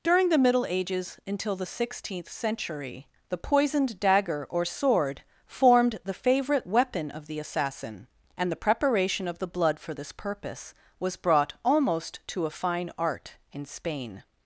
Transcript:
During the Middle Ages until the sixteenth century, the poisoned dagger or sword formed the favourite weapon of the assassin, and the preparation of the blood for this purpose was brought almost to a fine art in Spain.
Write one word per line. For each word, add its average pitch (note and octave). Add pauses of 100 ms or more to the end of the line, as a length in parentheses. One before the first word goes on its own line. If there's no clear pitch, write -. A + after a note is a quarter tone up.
During F4+
the D#4+
Middle B3
Ages F#3
until G3+
the F#3
sixteenth G#3
century, D3 (240)
the -
poisoned C#4+
dagger F#3+
or E3+
sword E3 (240)
formed A#3+
the F#3+
favourite C4+
weapon F#3+
of D3+
the D#3
assassin, C3+ (280)
and F3+
the D#3
preparation G#3+
of F3
the F3
blood D#3+
for -
this C#3+
purpose - (260)
was F3+
brought D3+ (100)
almost A#3+
to E3+
a D3+
fine F3
art D#3+ (160)
in C#3+
Spain. B2+ (220)